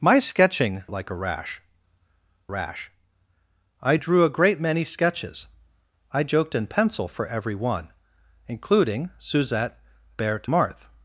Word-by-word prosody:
My 260 - +8
sketching 185 - +4
like 95 -2 -7
a 95 - -6
rash 90 0 -6 0.8
rash. - - -7 0.9
I 140 +4 +4
drew 170 +3 +4
a 165 - +4
great 190 +4 +4
many 165 0 0
sketches. 170 +2 -1 0.7
I 145 +2 +2
joked 155 +2 +1
in 110 - -1
pencil 215 - 0
for - - -5
every 110 -2 -4
one, 100 -6 -3 0.6
including 175 - +1
Suzette, 120 - -1 0.4
Berthe 110 -1 -2
Marthe. 70 - +1
145 Hz, 125 wpm, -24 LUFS, 110-170 Hz, 0.9 s, My